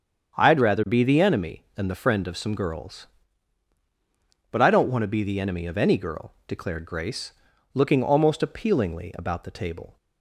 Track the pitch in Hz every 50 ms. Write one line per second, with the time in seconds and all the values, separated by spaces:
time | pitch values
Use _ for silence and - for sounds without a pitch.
0 | _ _ _ _ _ _ _ - 110 135 165 143 120 107 101 110 107 98 117 120
1 | 123 127 139 151 185 208 156 107 87 80 - - _ _ _ - 98 92 90 -
2 | - 131 107 101 90 90 85 - - 107 107 98 101 85 82 76 - 95 - -
3 | - _ _ _ _ _ _ _ _ _ _ _ _ _ _ _ _ _ _ _
4 | _ _ _ _ _ _ _ _ _ _ - 110 123 160 208 196 135 - 123 117
5 | 107 98 107 107 104 98 98 98 95 98 90 85 85 87 80 101 131 208 190 95
6 | 92 85 78 - - - _ _ _ - - - - 101 82 82 80 - 87 82
7 | 80 104 - - - - _ _ _ _ _ _ _ _ _ 127 131 - 156 131
8 | 123 - 143 151 156 156 151 - 156 147 - - - 220 202 143 104 87 82 82
9 | 87 90 - - 85 90 85 85 - 95 - - 101 85 82 - - - _ _
10 | _ _ _ _